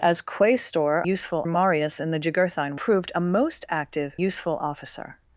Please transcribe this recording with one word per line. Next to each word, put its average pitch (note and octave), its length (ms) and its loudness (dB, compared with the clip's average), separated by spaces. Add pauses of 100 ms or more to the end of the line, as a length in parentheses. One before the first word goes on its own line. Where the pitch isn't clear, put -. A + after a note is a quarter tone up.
As E3+ 200 4
Quaestor E3+ 840 2
useful F3 380 -2
Marius E3+ 560 2
in D#3+ 100 -2
the D#3+ 80 0
Jugurthine D#3+ 560 0
Proved G3 380 0
a F3 60 0
most G3 500 0
active D3 520 -4
useful F3+ 380 0
officer." - 580 -6 (200)